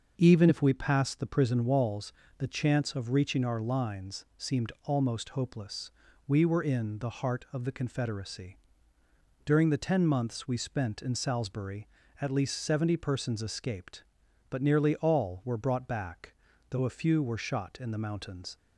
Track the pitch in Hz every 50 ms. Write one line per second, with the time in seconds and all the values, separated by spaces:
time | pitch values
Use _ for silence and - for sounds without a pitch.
0 | _ _ _ - 165 170 175 160 175 170 151 - 143 135 131 - - - 143 139
1 | 131 - - _ 127 - - 147 135 110 123 123 117 120 135 139 127 107 104 104
2 | - - _ - - - _ _ 135 127 - - - 151 147 147 139 - - 139
3 | 117 113 127 143 143 - - 131 127 123 117 113 110 117 127 135 123 110 101 95
4 | 95 95 92 - - _ _ _ - - 139 123 117 - - _ _ - 143 143
5 | 135 127 117 110 - - - 135 127 123 - 117 101 104 - - - - _ _
6 | - - - _ _ - 139 151 165 170 165 170 156 151 131 123 110 107 107 104
7 | 123 117 - - - 131 123 123 - _ - 131 123 139 - - 127 120 - -
8 | 123 113 107 98 92 - - - 92 90 - - _ _ _ _ _ _ _ _
9 | _ _ _ _ _ _ _ _ _ - 147 156 160 160 147 135 - - 190 190
10 | 175 160 143 127 117 110 - - - - 123 117 - - _ 147 135 113 104 -
11 | - 131 120 - - 143 123 120 117 98 - 113 98 98 98 104 110 _ _ _
12 | _ _ _ - 143 139 135 139 139 131 - - - - 156 147 165 165 170 160
13 | - 147 139 127 - 131 117 104 113 107 - - - 135 107 92 - - - -
14 | _ _ _ _ _ _ _ _ _ _ - 131 135 143 147 151 147 151 156 -
15 | - 160 160 143 110 92 90 95 - 123 120 110 - 135 127 127 127 - 123 110
16 | 95 87 82 _ - - _ _ _ _ _ _ _ _ - 131 131 120 - -
17 | - 160 160 156 143 120 113 104 - - 143 113 92 - - - 131 117 107 107
18 | 110 107 104 101 - - 95 90 90 - - _ _ _ _